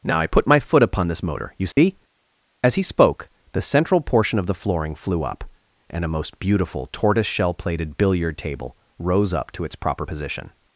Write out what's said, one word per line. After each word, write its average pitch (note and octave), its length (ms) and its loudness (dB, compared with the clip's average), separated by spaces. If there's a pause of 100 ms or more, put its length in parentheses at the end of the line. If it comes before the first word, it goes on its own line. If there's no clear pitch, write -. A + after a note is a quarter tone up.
Now D#2+ 160 0
I D#3+ 80 0
put - 200 4
my D3 120 6
foot C#3+ 220 4
upon G2 280 2
this E2 140 -4
motor. - 340 -6
You F#2+ 100 -4
see!" F#3 300 2 (640)
As B2 120 4
he G3 80 0
spoke, - 460 2 (240)
the F#2 80 0
central D#3+ 400 2
portion A2+ 380 2
of F2+ 80 -2
the F#2 80 0
flooring D#2+ 400 -2
flew E2+ 280 -2
up, A1 200 -8 (460)
and E2+ 140 -6
a D#2+ 120 -2
most - 240 -6
beautiful F2+ 520 -2
tortoise G#2 360 2
shell F2+ 260 0
plated E2 440 -6
billiard F2 420 0
table C2+ 380 -8 (220)
rose F2+ 360 0
up - 180 -4
to - 120 -8
its D#2 120 -8
proper D2+ 300 -4
position. D2 480 -8 (240)